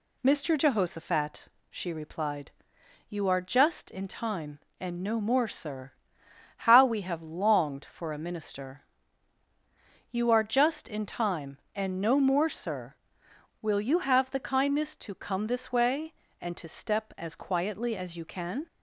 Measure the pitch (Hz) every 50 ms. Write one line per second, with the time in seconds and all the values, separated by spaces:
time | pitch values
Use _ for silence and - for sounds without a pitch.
0 | _ _ _ _ - 254 294 294 - - 320 277 - 294 226 214 185 170 - 165
1 | - - 180 156 147 151 - - - - _ _ _ _ - - - 185 165 156
2 | 151 _ - - 156 147 147 147 139 135 _ _ _ _ _ _ _ - - _
3 | _ _ 208 208 202 190 185 180 180 - - 247 277 339 - - - - - 190
4 | 196 190 - - 233 226 208 170 156 147 147 147 _ _ _ _ 185 180 175 175
5 | 185 196 233 226 202 214 247 262 240 214 - - - 156 135 131 131 135 _ _
6 | _ _ _ _ _ - - - - - _ _ - 233 226 254 269 247 233 214
7 | 180 185 175 165 165 156 160 175 196 220 214 190 160 147 139 135 - - - -
8 | 175 160 151 147 156 175 175 165 - - - - 139 131 135 139 _ _ _ _
9 | _ _ _ _ _ _ _ _ _ _ _ _ _ _ _ _ _ _ _ _
10 | _ _ - 233 240 233 226 220 214 208 - 269 285 330 320 - - - 208 214
11 | 214 - - - 226 208 180 156 143 139 139 _ _ _ _ 202 196 190 185 185
12 | 196 220 262 294 269 262 269 277 311 320 - - - 180 147 131 120 127 - _
13 | _ _ _ _ _ _ - - _ _ _ _ - 214 208 202 208 226 302 349
14 | 330 269 262 254 262 - - 269 - - 262 262 277 285 285 294 302 - - _
15 | - - 185 _ - - 196 196 214 214 247 240 - - - 240 240 247 262 294
16 | 320 320 _ _ _ _ _ _ - 175 170 - - - - - - - 208 220
17 | - _ - - 175 160 - - - - 185 170 180 208 190 - 240 240 220 180
18 | 185 175 165 170 165 - - 190 175 175 196 262 339 _ _ _